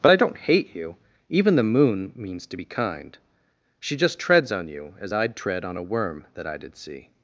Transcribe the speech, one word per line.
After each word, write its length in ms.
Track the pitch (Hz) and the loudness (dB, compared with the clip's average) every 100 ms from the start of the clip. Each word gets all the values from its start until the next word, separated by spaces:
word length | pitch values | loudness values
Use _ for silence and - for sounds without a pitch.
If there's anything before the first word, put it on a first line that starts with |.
But 100 | 143 | 8
I 60 | |
don't 220 | 185 226 - | 6 4 -2
hate 380 | - 175 - | 2 2 2
you. 220 | 87 82 - _ _ _ | -8 -10 -12 _ _ _
Even 260 | 165 208 | 2 4
the 80 | 160 | 4
moon 500 | 110 123 143 98 95 | 4 4 4 2 -6
means 320 | - 101 90 - | -10 -10 -10 -10
to 100 | |
be 100 | 92 | -12
kind. 520 | - - 110 76 71 - _ _ _ _ _ _ | -8 -4 -4 -6 -14 -20 _ _ _ _ _ _
She 160 | - 143 | -8 -2
just 220 | - - | -2 -2
treads 340 | - 175 131 | 4 4 4
on 160 | 98 82 | -6 -6
you 260 | 73 73 98 | -12 -14 -12
as 140 | 98 | -6
I'd 240 | 104 113 113 | -2 -2 -4
tread 280 | 104 92 | -4 -4
on 120 | 90 90 | -4 -8
a 60 | |
worm 420 | 87 113 98 76 - | -4 -4 -4 -6 -14
that 120 | - 80 | -12 -10
I 100 | 76 | -10
did 200 | 73 - | -12 -16
see. 340 | - 69 - _ | -14 -16 -16 _